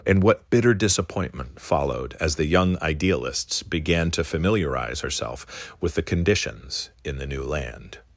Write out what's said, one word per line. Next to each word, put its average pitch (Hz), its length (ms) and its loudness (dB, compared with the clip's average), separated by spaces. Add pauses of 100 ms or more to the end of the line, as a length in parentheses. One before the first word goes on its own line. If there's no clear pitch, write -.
And 98 180 4
what - 280 4
bitter 120 240 6
disappointment 95 840 -2
followed 65 600 -2
as 80 160 0
the 78 100 0
young 90 360 4
idealists 78 840 -2
began 85 480 0
to 85 120 -2
familiarize 78 800 0
herself - 800 -8
with 85 140 -2
the - 60 2
conditions 85 880 0 (140)
in 71 140 -6
the 67 80 -6
new 69 180 -6
land! 64 540 -6 (200)